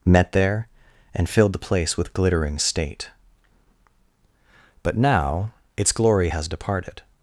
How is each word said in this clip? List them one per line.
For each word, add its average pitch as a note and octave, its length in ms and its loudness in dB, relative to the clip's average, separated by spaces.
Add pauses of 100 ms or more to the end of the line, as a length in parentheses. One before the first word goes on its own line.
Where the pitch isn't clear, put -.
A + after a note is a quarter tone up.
met F2+ 260 6
there G2 360 0 (460)
and F2 160 -2
filled G#2 240 4
the F#2 60 -8
place F2+ 380 -2
with - 160 -6
glittering E2 440 0
state. - 520 -6 (1700)
But E2+ 140 -2
now G#2 540 0 (260)
its G#2 140 0
glory G#2 380 2
has D#2+ 220 -4
departed. - 540 -8 (200)